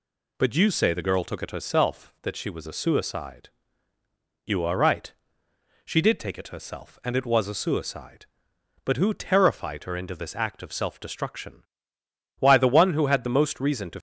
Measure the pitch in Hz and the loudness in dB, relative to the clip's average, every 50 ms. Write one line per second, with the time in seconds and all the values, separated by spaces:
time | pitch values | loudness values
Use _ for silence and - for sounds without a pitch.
0 | _ _ _ _ _ _ _ _ 139 123 107 151 202 214 - - 113 90 85 87 | _ _ _ _ _ _ _ _ -2 0 2 2 2 2 2 2 0 2 0 0
1 | 87 95 95 92 87 - 110 95 95 - - 87 - - - 160 139 85 73 - | 0 0 0 0 0 -2 -6 -6 -6 -8 -8 -8 -8 -2 0 2 2 2 -2 -8
2 | - - _ _ - 104 - - - 104 85 80 73 80 78 - - 165 156 117 | -20 -20 _ _ -8 -8 -8 -6 -8 -8 -8 -6 -10 -10 -10 -4 -2 0 0 0
3 | 90 - - 85 73 67 65 64 - - _ _ _ _ _ _ _ _ _ _ | -2 -2 -8 -8 -10 -10 -14 -16 -20 -20 _ _ _ _ _ _ _ _ _ _
4 | _ _ _ _ _ _ _ _ _ - 104 90 85 82 90 101 139 160 120 - | _ _ _ _ _ _ _ _ _ -2 -2 0 0 0 0 2 2 2 2 0
5 | - - _ _ _ _ _ _ _ _ _ _ _ _ _ _ _ - - 160 | -6 -20 _ _ _ _ _ _ _ _ _ _ _ _ _ _ _ -2 -2 2
6 | 156 214 226 - - 104 90 - - - - 78 - - - 69 - - - _ | 2 2 0 2 -4 -8 -8 -8 -12 -12 -12 -12 -12 -12 -14 -14 -14 -20 -20 _
7 | - 123 120 131 127 120 117 113 101 98 104 - - 170 143 95 - - - - | -6 -2 -2 -2 0 2 2 2 2 0 -6 -4 -2 -2 -2 -2 -4 -6 -12 -12
8 | 65 62 - - - _ _ _ _ _ _ _ _ _ _ _ _ - 131 120 | -14 -16 -20 -20 -20 _ _ _ _ _ _ _ _ _ _ _ _ -2 0 2
9 | 175 220 208 _ - - 185 196 196 151 107 - - 76 76 76 - 90 90 87 | 0 0 0 _ -2 2 4 6 6 4 2 0 -8 -8 -8 -8 -8 -6 -6 -6
10 | 92 90 90 80 85 80 - 107 117 107 - - 90 80 - - 110 90 - - | -4 -6 -6 -8 -8 -8 -4 -4 -4 -4 -6 -10 -14 -12 -6 -4 -4 -4 -4 -8
11 | - 101 - - 135 135 - - - - 58 60 _ _ _ _ _ _ _ _ | -12 -12 -8 -8 -8 -8 -8 -12 -14 -14 -16 -18 _ _ _ _ _ _ _ _
12 | _ _ _ _ _ _ _ _ 135 135 139 123 131 123 120 151 180 196 156 151 | _ _ _ _ _ _ _ _ 6 6 8 8 6 6 6 6 6 6 4 0
13 | 151 135 139 131 117 123 120 135 151 147 - - 131 143 143 107 101 85 - 95 | 2 2 2 0 0 0 2 2 2 2 -2 -2 -2 -2 -2 -2 -6 -8 -8 -10